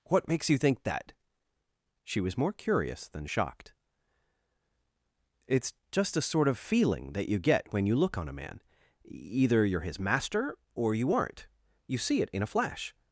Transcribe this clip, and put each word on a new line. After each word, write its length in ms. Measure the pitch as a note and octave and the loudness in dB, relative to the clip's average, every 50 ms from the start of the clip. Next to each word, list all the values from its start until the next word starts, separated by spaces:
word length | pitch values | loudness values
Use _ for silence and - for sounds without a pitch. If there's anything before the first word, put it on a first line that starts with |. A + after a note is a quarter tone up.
| _ | _
"What 220 | - F3 F#3+ - | 2 2 2 2
makes 220 | - E3 D#3 - - | 2 -2 -2 2 2
you 80 | D#3 | 2
think 260 | B2+ - C#3+ B2+ - _ | 4 4 2 2 2 _
that?" 300 | G#2 D2+ - - - - _ _ _ _ _ _ _ _ _ _ _ _ _ _ _ _ _ _ | -6 -6 -6 -8 -12 -20 _ _ _ _ _ _ _ _ _ _ _ _ _ _ _ _ _ _
She 180 | - - G#2+ | -4 -2 0
was 160 | F2+ F#2 F2+ | 0 0 0
more 160 | - C#3 F#3+ G#3 | 0 -2 -2 -2
curious 540 | - - A3 G#3 B2+ D#2 B1 B1 - - | -4 -2 0 2 2 2 -2 -4 -8 -12
than 200 | - - D2+ D2+ | -12 -10 -10 -8
shocked. 480 | D2 - - F#2 C#2 - _ - - _ _ _ _ _ _ _ _ _ _ _ _ _ _ _ _ _ _ _ _ _ _ _ _ _ _ _ _ _ _ _ _ _ _ _ | -4 -2 -2 -2 -2 -6 _ -20 -20 _ _ _ _ _ _ _ _ _ _ _ _ _ _ _ _ _ _ _ _ _ _ _ _ _ _ _ _ _ _ _ _ _ _ _
"It's 260 | - C3 C3 - - _ _ _ _ | 0 0 0 0 -2 _ _ _ _
just 260 | - G3 G3+ - - | -2 -2 -2 0 -2
a 40 | D#3+ | -2
sort 260 | - - - D#3+ D3 | -2 0 0 2 2
of 100 | C#3 B2+ | 2 2
feeling 560 | - - - A3 A#3+ A3 C3 E2+ B1 C2+ C2+ D2+ | 0 -2 0 2 4 4 4 2 0 -4 -6 -6
that 160 | G2 F#2+ - | -4 -2 0
you 100 | G#2 G2 | -2 0
get 340 | F2 D3 D3 - - - | 2 2 2 2 0 -2
when 140 | - G2+ G2 | -2 0 2
you 100 | G2+ A2+ | 2 2
look 220 | C3+ F3 F#3 - F#2+ | 2 0 0 -2 -6
on 100 | E2 C#2+ | -6 -8
a 40 | |
man; 300 | C#2 C#2 C#2 - - - _ _ _ _ _ _ _ _ _ | -8 -10 -12 -12 -14 -16 _ _ _ _ _ _ _ _ _
either 600 | - - - - E2 G#2 C3+ C3 A#2 A#2+ A2 G#2+ | -18 -16 -16 -12 -6 0 2 4 6 6 6 6
you're 180 | G2+ F#2 E2 | 4 2 0
his 180 | D2+ D2 D2 - | -2 -4 -6 -4
master 580 | F#2+ G2 A#2 C#3 - - - G#3 C4 D4 - _ _ _ _ | -2 0 0 0 -2 -2 -4 -2 -4 -4 -8 _ _ _ _
or 200 | - A#2+ A2 A2 | -2 -2 0 0
you 180 | A2 A#2+ C#3+ | 0 0 0
aren't. 360 | G3+ B3 - - - - - - _ _ _ _ _ _ _ | 0 0 -2 -4 -8 -18 -20 -20 _ _ _ _ _ _ _
You 120 | - C3 A#2+ | -6 -4 -4
see 240 | - - D4 B3 | -2 0 0 0
it 80 | - - | 0 -2
in 100 | - G2 | -2 -4
a 40 | G#2 | -4
flash." 480 | - - G#3 B3 - D2+ - - - _ _ _ _ | 0 -2 -2 -2 -2 -6 -10 -12 -14 _ _ _ _